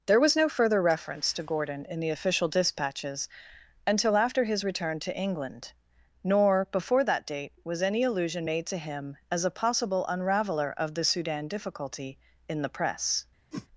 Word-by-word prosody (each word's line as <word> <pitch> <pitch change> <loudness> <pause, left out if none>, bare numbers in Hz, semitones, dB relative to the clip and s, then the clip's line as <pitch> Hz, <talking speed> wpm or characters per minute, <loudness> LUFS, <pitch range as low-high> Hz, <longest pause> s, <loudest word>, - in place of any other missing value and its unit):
There 205 +3 +8
was 305 +3 +7
no 315 0 +5
further 225 -8 +3
reference 160 -3 +1
to 170 - -5
Gordon 150 -3 -4
in 170 - -7
the 160 -1 -1
official 175 +2 +1
dispatches 140 -5 -1 0.6
until 210 +1 +4
after 250 +4 +3
his 210 -2 -1
return 170 -5 -2
to 180 +3 -4
England. 150 -11 -5 0.5
Nor, 195 0 +4
before 250 +9 +3
that - - 0
date, 145 -1 -7
was 170 +1 -4
any 205 +5 +2
allusion 175 -8 -1
made 160 +1 -2
to 190 - -3
him 145 -3 -8
as 175 +1 +1
a 185 - +2
possible 225 -2 0
unraveller 185 -5 0
of 155 -1 -2
the 165 0 -3
Sudan 155 -3 +1
difficulty, 145 -9 -8 0.3
in 155 -2 -4
the 135 - -2
Press. - - 0
175 Hz, 165 wpm, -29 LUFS, 150-200 Hz, 0.6 s, There